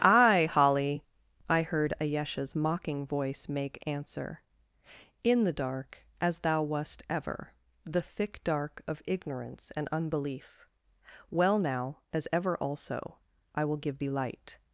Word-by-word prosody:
"Aye 220 -9 +10
Holly," 140 0 +5 0.4
I 165 0 +5
heard 155 -2 +1
Ayesha's 150 -2 -1
mocking 155 -2 -1
voice 140 -1 -3
make 140 0 -5
answer, 145 -1 -5 0.8
"in 240 0 +6
the 180 -5 +3
dark, 130 -1 -5
as 175 -1 +1
thou 160 -2 +2
wast 150 0 -3
ever, - - -4 0.3
the 180 - 0
thick 210 +4 -5
dark 150 -2 -1
of 155 -1 -5
ignorance 145 -10 -4
and 150 -1 -2
unbelief. 155 -4 -3 0.6
Well, 185 +5 +5
now, 135 -5 -1 0.2
as 160 -2 -1
ever 175 +1 +2
also, 145 +1 -5 0.4
I 150 - +1
will 150 0 0
give 145 -2 -4
thee 140 -1 -2
light." 135 -3 -5
150 Hz, 135 wpm, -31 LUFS, 140-165 Hz, 0.8 s, Aye